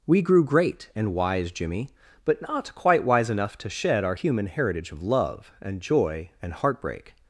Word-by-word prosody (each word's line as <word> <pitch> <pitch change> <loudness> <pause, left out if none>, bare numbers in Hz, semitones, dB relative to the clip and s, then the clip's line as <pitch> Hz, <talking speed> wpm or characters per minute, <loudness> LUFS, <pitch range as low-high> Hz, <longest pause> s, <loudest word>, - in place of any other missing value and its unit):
"We 170 +6 +6
grew 180 -1 +6
great 160 +5 +1
and 110 -3 -2
wise, 90 0 -1
Jimmy, 90 +8 -5 0.4
but 455 -1 +1
not 295 -4 -5
quite 180 -3 +5
wise 120 -2 +4
enough 100 -2 -2
to - - -8
shed 105 - 0
our 90 0 -1
human 110 - -1
heritage 85 -2 -3
of 75 +3 -13
love 130 +5 -1
and 95 -2 -8
joy 80 - 0
and 85 -1 -8
heartbreak. - - -3
105 Hz, 180 wpm, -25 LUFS, 90-150 Hz, 0.4 s, We